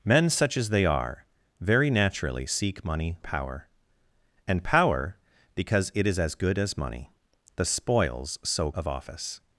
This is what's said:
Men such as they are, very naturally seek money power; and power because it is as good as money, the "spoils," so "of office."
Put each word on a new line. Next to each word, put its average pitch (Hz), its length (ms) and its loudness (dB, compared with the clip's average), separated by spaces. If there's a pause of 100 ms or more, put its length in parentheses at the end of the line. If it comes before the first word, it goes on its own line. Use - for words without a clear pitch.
Men 156 280 2
such 143 260 0
as 117 120 -2
they 104 140 2
are, 67 420 0 (340)
very 120 320 2
naturally 80 560 0
seek - 360 -4
money 82 360 -2
power; 67 480 -8 (800)
and 95 160 2
power 92 540 2 (400)
because 95 360 2
it 101 140 2
is 92 140 2
as 80 160 0
good 92 200 2
as 101 200 -2
money, 64 340 -8 (460)
the 92 80 0
"spoils," 71 800 0
so 76 300 0
"of 80 120 -4
office." - 540 -8 (180)